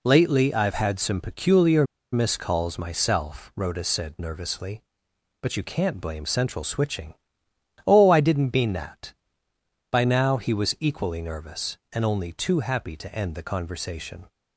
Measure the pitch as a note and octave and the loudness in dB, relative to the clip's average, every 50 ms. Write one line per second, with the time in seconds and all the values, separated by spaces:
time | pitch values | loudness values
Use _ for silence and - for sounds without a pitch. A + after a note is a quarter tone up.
0 | _ A#2+ C3+ D#3+ E3+ - C#3+ C3 C3 C#3 - A2 G#2+ G#2 - - A2 G2+ G2+ F#2+ | _ 6 6 6 6 6 4 2 2 2 2 2 0 0 0 0 0 0 0 -2
1 | - - G2+ F#2 - - - - - F3 F#3+ F#3 F3 E3 D#3+ D#3 C#3+ - _ _ | -2 -2 -2 -2 -4 -8 -10 -2 2 4 6 6 6 6 6 4 2 2 _ _
2 | _ _ - A#2+ A#2 - - - - - F2+ E2 E2+ E2+ - - E2+ E2+ E2+ - | _ _ 0 0 0 0 -2 -4 -2 -2 0 0 0 -4 -4 -6 -8 -6 -4 -4
3 | - - G#2 E2+ D#2 D2+ - - - - _ - G2 F2+ F2 F2 E2 - - - | 0 0 0 0 -2 -4 -12 -14 -16 -14 _ -4 -4 -4 -4 -4 -4 -4 -4 -4
4 | E2+ D#2 D#2 - E2+ D#2+ D#2+ E2 F2 - - - - F#2+ G#2 A2 _ _ _ _ | -4 -8 -8 -8 -8 -6 -6 -8 -6 -8 -8 -8 -8 -10 -10 -12 _ _ _ _
5 | _ _ _ _ _ _ _ _ - B2 - G#2 - - - - F#3 F#3+ - F#2+ | _ _ _ _ _ _ _ _ -6 -4 -4 -4 -6 -4 -2 -2 -2 -2 -2 -4
6 | E2+ E2 D#2+ D#2 D#2 - - B2 B2+ - - - D2+ - - - D3 C#3+ - - | -8 -6 -6 -6 -6 -4 -2 0 -2 -2 -4 -6 -6 -6 -2 -2 -2 -2 -4 -10
7 | D#2+ D#2+ - _ _ _ _ _ _ _ _ _ _ _ _ - _ - G3 G#3 | -10 -14 -18 _ _ _ _ _ _ _ _ _ _ _ _ -6 _ 6 8 8
8 | G3+ F#3 F3 D#3 D3 D#3+ D#3 C#3 C#3+ B2+ B2 C3+ B2 A2 F#2+ E2+ D2 - - _ | 10 8 8 6 6 4 2 2 0 2 2 2 2 2 0 -2 -6 -10 -14 _
9 | - - _ _ _ _ _ _ _ _ _ _ _ _ _ _ _ _ - B2 | -18 -18 _ _ _ _ _ _ _ _ _ _ _ _ _ _ _ _ 0 2
10 | B2 B2 B2 B2+ C3 C3+ C3+ A#2+ - - A2+ G2+ G#2 F#2+ - _ D#3 D3+ C#3+ - | 4 4 4 2 2 2 0 0 0 0 0 2 2 0 -2 _ -2 -2 -2 0
11 | G2+ F2+ E2+ E2 E2 E2 D#2+ D#2 D#2+ E2 D#2 - - - - _ _ _ - A2+ | -4 -4 -4 -4 -6 -6 -8 -8 -10 -12 -12 -10 -10 -10 -10 _ _ _ -4 0
12 | A2 A2 G#2+ G2+ F2 E2+ - - - - F#3 D#3 A2+ G#2+ C3 B2 - - D#2+ - | 0 0 0 0 -4 -6 -6 -6 -2 0 0 0 0 -2 -4 -4 -6 -8 -12 -10
13 | - G2+ - A2 G2+ F2 D#2 E2 E2 - G2+ F#2 E2+ E2 - - - - E2+ D#2 | -14 -10 -6 -4 -4 -4 -6 -8 -6 -4 -4 -4 -4 -6 -8 -8 -8 -8 -8 -8
14 | - - - F2+ F2+ - _ _ _ _ _ | -10 -12 -14 -16 -16 -20 _ _ _ _ _